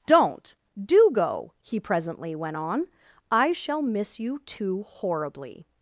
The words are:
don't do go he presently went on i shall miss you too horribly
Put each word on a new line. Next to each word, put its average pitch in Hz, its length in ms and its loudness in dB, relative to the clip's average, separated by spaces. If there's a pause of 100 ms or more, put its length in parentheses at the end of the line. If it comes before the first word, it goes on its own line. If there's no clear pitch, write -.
don't 277 500 4 (260)
do 392 300 6
go 156 400 -2 (100)
he - 180 -6
presently 165 540 -4
went 156 220 -6
on 180 300 -4 (440)
i 254 220 2
shall 311 300 -4
miss 208 360 -4
you 254 280 -6
too 196 380 -6
horribly 147 840 -6 (140)